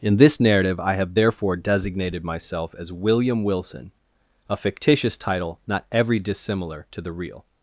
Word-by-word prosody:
In 105 -1 +2
this 145 +1 +8
narrative 95 -6 +4
I 95 +1 0
have 95 -2 -3
therefore 110 -4 +2
designated 95 -2 -2
myself 85 0 -6
as 85 +1 -10
William 110 +5 +1
Wilson, 95 -3 -5 0.6
a - - -1
fictitious 140 -7 +1
title 90 -3 -4
not 100 -3 -3
every 115 -1 +2
dissimilar 95 -5 -5
to - - -10
the 85 0 -9
real. 85 +1 -11
95 Hz, 155 wpm, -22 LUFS, 90-110 Hz, 0.6 s, this